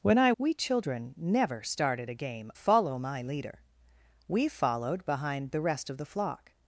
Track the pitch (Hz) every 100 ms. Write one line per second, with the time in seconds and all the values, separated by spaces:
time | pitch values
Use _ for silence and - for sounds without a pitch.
0 | 202 226 254 233 285 320 - 247 156 123
1 | 120 135 165 240 202 117 - - 143 123
2 | 120 120 139 113 110 - - 226 175 127
3 | 131 139 123 143 - - _ _ _ _
4 | _ _ - 196 294 - 135 117 120 185
5 | - 139 147 139 135 156 165 147 - 135
6 | 147 202 196 127 _ _